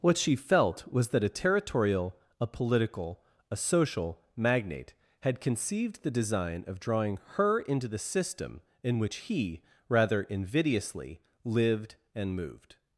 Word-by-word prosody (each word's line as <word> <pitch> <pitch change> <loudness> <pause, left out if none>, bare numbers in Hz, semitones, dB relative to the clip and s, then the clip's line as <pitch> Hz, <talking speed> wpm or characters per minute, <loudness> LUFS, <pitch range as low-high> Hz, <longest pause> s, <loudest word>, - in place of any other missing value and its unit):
What 175 -2 +6
she 165 -5 +4
felt 140 +8 +3
was 125 -2 +2
that 125 -3 +2
a 105 - +3
territorial, 105 - +1 0.2
a 120 - 0
political, 115 -7 -1 0.3
a - - -2
social 90 - +1 0.2
magnate 110 - 0 0.3
had 130 -1 0
conceived 205 - -1
the 155 - -1
design 105 - -1
of 95 0 -9
drawing 110 -3 -1 0.2
her 205 +3 +4
into 135 -2 -1
the 110 -2 -5
system 185 0 -3 0.2
in 120 -1 +1
which 110 -2 -1
he 85 -2 -3 0.3
rather 110 -3 +4
invidiously 105 - -1 0.2
lived 115 -1 +1 0.2
and 95 -4 -3
moved. 90 - -10
115 Hz, 140 wpm, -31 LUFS, 100-140 Hz, 0.3 s, What